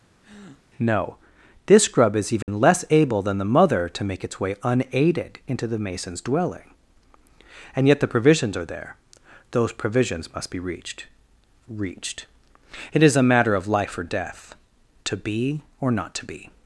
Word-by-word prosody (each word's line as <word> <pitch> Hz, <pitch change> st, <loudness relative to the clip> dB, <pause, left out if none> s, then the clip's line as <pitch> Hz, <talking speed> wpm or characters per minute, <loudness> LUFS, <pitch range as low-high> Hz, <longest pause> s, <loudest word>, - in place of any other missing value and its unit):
No, 110 Hz, -6 st, -1 dB, 0.5 s
this 210 Hz, +3 st, +9 dB
grub 115 Hz, -6 st, +3 dB
is 105 Hz, +2 st, -2 dB
even 105 Hz, -1 st, -4 dB
less 180 Hz, +1 st, +5 dB
able 150 Hz, -10 st, +4 dB
than 100 Hz, -1 st, -3 dB
the 95 Hz, -, -4 dB
mother 110 Hz, -, +4 dB
to 95 Hz, -, -7 dB
make 95 Hz, -2 st, -6 dB
its -, -, -9 dB
way 100 Hz, 0 st, -3 dB
unaided 130 Hz, +6 st, 0 dB
into 120 Hz, -3 st, -4 dB
the 115 Hz, -1 st, -5 dB
mason's 90 Hz, -3 st, -7 dB
dwelling. 150 Hz, +7 st, -3 dB, 1.1 s
And 135 Hz, +1 st, +2 dB
yet 145 Hz, 0 st, +6 dB
the 135 Hz, -, +1 dB
provisions 125 Hz, -3 st, +3 dB
are 85 Hz, -, -6 dB
there; -, -, -12 dB, 0.6 s
those 115 Hz, -2 st, 0 dB
provisions 110 Hz, -8 st, -2 dB
must -, -, -8 dB
be 95 Hz, -, -8 dB
reached 90 Hz, 0 st, -10 dB, 0.6 s
reached: 105 Hz, -6 st, -8 dB, 0.7 s
it 155 Hz, 0 st, +4 dB
is 145 Hz, -3 st, +7 dB
a 130 Hz, -, +5 dB
matter 120 Hz, -3 st, +5 dB
of 100 Hz, +1 st, -2 dB
life 105 Hz, -3 st, -1 dB
or 90 Hz, -, -5 dB
death; 85 Hz, -, -8 dB, 0.5 s
to -, -, -3 dB
be 130 Hz, +8 st, -4 dB, 0.2 s
or 130 Hz, -2 st, 0 dB
not 100 Hz, -7 st, -4 dB
to -, -, -6 dB
be. -, -, -15 dB
115 Hz, 160 wpm, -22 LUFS, 100-135 Hz, 1.1 s, this